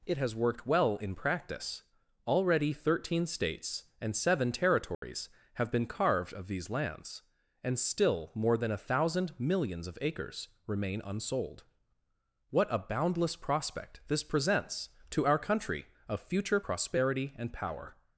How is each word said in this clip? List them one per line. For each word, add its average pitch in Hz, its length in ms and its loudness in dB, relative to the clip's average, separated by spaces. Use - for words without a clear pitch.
It 175 120 0
has 127 180 0
worked 117 300 0
well 127 320 4
in 98 160 -4
practice. - 720 -4
Already 156 480 4
thirteen 165 540 0
States - 720 -4
and 110 160 -2
seven 143 360 2
Territories 117 800 -2
have 117 160 0
been 117 140 2
carved 113 480 2
of 92 140 -10
these 92 220 -4
lands, 113 540 -6
and 127 140 -2
still 110 560 2
more 113 240 4
than 110 140 0
a 104 80 -2
thousand 160 600 0
millions 117 480 0
of 90 140 -8
acres - 460 -4
remain 101 380 -2
unsold. 101 640 -4
What 165 220 4
a 113 80 0
boundless 160 560 0
prospect - 720 -4
this 151 160 0
presents - 680 0
to 135 140 2
our 147 120 6
country 156 480 -2
of 104 120 -2
future 196 400 0
prosperity 135 800 0
and 117 160 -6
power! - 460 -8